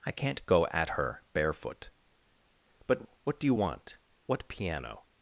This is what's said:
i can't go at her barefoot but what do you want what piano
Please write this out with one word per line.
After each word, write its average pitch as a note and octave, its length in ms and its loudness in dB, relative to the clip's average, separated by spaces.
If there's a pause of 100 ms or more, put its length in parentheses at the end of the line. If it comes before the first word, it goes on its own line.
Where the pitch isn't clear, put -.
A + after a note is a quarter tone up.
i - 60 -2
can't - 340 -4
go E2+ 260 6
at E2 200 0
her C2 320 -2 (100)
barefoot - 580 -2 (960)
but B2+ 140 4 (220)
what - 160 -2
do D#3 60 -4
you C3+ 80 6
want G2 460 0 (280)
what - 220 -2
piano C#2 540 -6 (200)